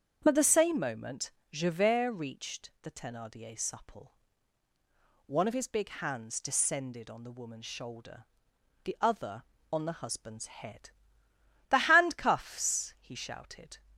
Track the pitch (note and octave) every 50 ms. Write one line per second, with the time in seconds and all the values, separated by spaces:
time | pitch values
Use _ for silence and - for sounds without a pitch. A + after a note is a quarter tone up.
0 | _ _ _ _ - D#4 C4 D4+ D4 - - E4 D#4+ F4 E4+ A#3+ D3+ B2 A2+ A2
1 | A2+ A#2 C#3 - - - _ _ _ _ - D3 E3 F3+ E3 E3 G3+ A3 A#3 A#3+
2 | B3 B3 A3+ F3 D3+ C3+ B2+ - - - - - - - _ _ - D#3+ _ -
3 | - B2 A#2+ A#2 A2+ A2 - A#2 A2+ A2+ A2+ - - - - A#2 - - - -
4 | C#3 - _ _ _ _ _ _ _ _ _ _ _ _ _ _ _ _ _ _
5 | _ _ _ _ _ - C3+ D#3 F#3 A3+ A3 C4 B3 - - A3 G3+ - - -
6 | F3+ D3+ C3+ A#2 A2 A2+ - - - - - - - - D#3+ C#3 C3+ B2+ A#2+ A#2+
7 | A2 A2 A2+ A#2 A#2 B2 A#2+ B2+ A#2+ A2+ A2+ A2+ A2+ - - - B2+ A#2+ A#2 A#2
8 | - - - A#2 A#2 _ _ _ _ _ _ _ _ _ _ _ _ - - _
9 | - A3+ A3 - - G#2 G2 A#2 - _ _ _ _ _ - D#3 D#3 E3 E3 -
10 | - A#2 - - _ A2+ A2 A2+ - - - - - A2+ - - - - _ _
11 | _ _ _ _ _ _ _ _ _ _ _ _ _ _ - C4 - - D#4+ E4+
12 | F4 F4 - - - B3 E3+ - - - - - - - - - - - - _
13 | _ - C3 - - - A#2 - - - - - - - - - _ - -